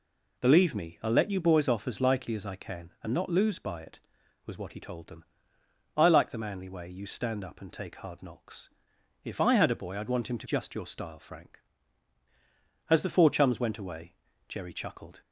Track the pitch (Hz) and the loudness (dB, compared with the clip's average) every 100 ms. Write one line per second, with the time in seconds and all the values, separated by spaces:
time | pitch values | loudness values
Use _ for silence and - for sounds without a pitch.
0 | _ _ _ _ 123 160 175 120 85 - | _ _ _ _ 6 6 6 0 -6 -6
1 | 113 123 - 196 165 156 139 113 - 110 | 0 2 2 0 4 4 4 0 -2 0
2 | 127 131 - 110 98 95 - 87 85 _ | 2 2 -2 -6 -6 -10 -8 -10 -10 _
3 | 107 139 185 175 214 180 104 82 80 - | -4 -2 0 2 2 -2 -6 -8 -10 -18
4 | _ _ _ _ - 92 98 - - 85 | _ _ _ _ -12 -8 -10 -10 -10 -12
5 | 82 82 - _ _ _ _ _ _ - | -12 -16 -18 _ _ _ _ _ _ 2
6 | 170 160 - 117 107 95 95 92 87 92 | 6 6 4 -4 -6 -6 -8 -8 -10 -8
7 | 101 - 117 107 95 - 95 - 95 - | -10 -4 -4 -4 -8 -12 -14 -10 -10 -10
8 | 92 87 90 80 - - - _ _ _ | -12 -12 -14 -16 -18 -20 -20 _ _ _
9 | _ _ - 101 190 240 151 113 90 101 | _ _ -10 0 4 6 4 2 -4 -6
10 | 107 123 117 120 - 131 - 113 90 - | -2 -2 -2 -6 -2 -4 -2 -8 -8 -8
11 | 85 80 - 80 85 - _ _ _ _ | -10 -10 -14 -16 -16 -20 _ _ _ _
12 | _ _ _ _ _ _ _ _ _ 160 | _ _ _ _ _ _ _ _ _ 2
13 | 170 - 160 - 135 117 117 107 95 82 | 4 6 6 8 4 4 0 -2 -8 -8
14 | 85 _ _ _ _ 104 90 85 95 - | -12 _ _ _ _ -8 -8 -8 -10 -10
15 | 82 80 _ | -18 -18 _